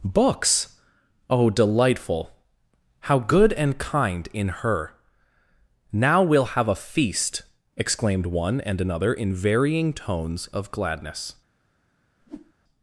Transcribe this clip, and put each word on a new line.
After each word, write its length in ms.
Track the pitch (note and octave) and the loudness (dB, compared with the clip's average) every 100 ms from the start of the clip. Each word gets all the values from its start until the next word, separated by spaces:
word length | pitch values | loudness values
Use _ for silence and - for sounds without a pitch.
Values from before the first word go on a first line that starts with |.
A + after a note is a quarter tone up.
"Books! 760 | F#2+ F#3+ B3 - - - - _ _ _ _ _ - | 0 2 2 2 0 0 -2 _ _ _ _ _ -2
oh 220 | B2+ A#2 | 4 4
delightful!" 800 | G#2 G#2 A2 B2+ B2 - E2 E2 - _ _ _ _ _ _ | 4 4 4 2 2 -2 -4 -4 -14 _ _ _ _ _ _
"How 180 | - C3+ | 0 0
good 340 | A2+ F3 A3 | 4 6 6
and 240 | G#3+ D3 C3 | 4 -2 -2
kind 500 | - D3+ A#2 F2 D#2+ | -4 -2 -2 -4 -8
in 140 | G#2+ G2 | -4 -4
her!" 460 | - A#2 F#2+ D#2+ _ _ _ _ _ _ _ _ _ _ | -2 -2 -2 -4 _ _ _ _ _ _ _ _ _ _
"Now 320 | G#2 C3 E3+ | 0 2 4
we'll 340 | F3+ D3 B2+ - | 4 4 2 0
have 100 | A2 | 0
a 80 | |
feast!" 680 | F#2+ - - A#2+ - - - - _ _ - | -2 -2 -2 -2 -2 -4 -6 -14 _ _ -6
exclaimed 480 | - - A2 F#2+ | -4 0 0 0
one 360 | F2 E2+ F2 C3 | -2 -2 -2 -2
and 200 | G#2 F#2 | -4 -2
another 320 | F#2 E2 A#2 | -2 0 -2
in 220 | - G2+ | -2 -4
varying 580 | F#2 G#2 A2+ C#3+ D#3+ D#3+ | -2 0 2 0 0 -2
tones 540 | D3 - F2 D#2+ E2+ - | -4 -4 -4 -4 -8 -8
of 240 | G2+ G2 | -10 -8
gladness. 640 | G#2+ F2+ D#2+ D2 - - - _ _ _ _ _ _ _ _ _ - _ _ _ _ | -6 -4 -4 -10 -12 -14 -16 _ _ _ _ _ _ _ _ _ -20 _ _ _ _